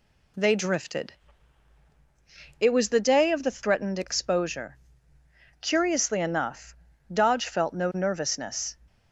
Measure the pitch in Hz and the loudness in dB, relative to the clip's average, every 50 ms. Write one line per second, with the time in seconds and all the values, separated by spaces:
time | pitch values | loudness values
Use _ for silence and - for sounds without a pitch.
0 | _ _ _ _ _ _ _ 190 196 214 220 202 190 185 190 160 - - - - | _ _ _ _ _ _ _ 0 2 2 2 2 2 0 -2 -2 -2 -6 -8 -8
1 | - - - _ _ - _ _ _ _ _ _ _ _ _ _ _ _ _ _ | -8 -10 -16 _ _ -20 _ _ _ _ _ _ _ _ _ _ _ _ _ _
2 | _ _ _ _ _ _ - - - - - _ 214 240 240 254 226 - 240 226 | _ _ _ _ _ _ -20 -20 -20 -20 -4 _ 2 4 4 4 2 4 2 2
3 | 208 254 262 285 311 330 339 294 269 269 - - - 208 202 - - 196 190 185 | 4 6 6 6 6 4 2 0 -2 -6 -6 -4 0 0 0 0 0 -4 -4 -6
4 | 185 - - - - - 180 180 175 160 - 139 117 - - _ _ _ _ _ | -6 -4 -6 -6 -2 0 0 0 0 -2 -6 -8 -10 -12 -14 _ _ _ _ _
5 | _ _ _ - _ _ _ _ - _ _ _ - - 311 330 349 359 330 285 | _ _ _ -20 _ _ _ _ -20 _ _ _ -4 0 2 2 2 2 0 0
6 | - - 220 190 170 165 165 160 131 117 127 - - - - - - _ _ _ | 0 -2 0 -2 0 0 0 -2 -2 -2 -6 -12 -20 -20 -20 -20 -20 _ _ _
7 | _ _ 180 196 214 226 247 247 - - - 185 165 - - 180 180 180 180 185 | _ _ 0 2 4 4 2 0 -2 -4 -2 -2 -2 -2 -2 -2 -4 -2 -2 -2
8 | 185 196 190 165 151 - - - 123 98 - - - - - _ - _ _ _ | -2 -2 -2 -2 -4 -4 -4 -6 -8 -8 -8 -8 -8 -8 -10 _ -20 _ _ _
9 | _ _ | _ _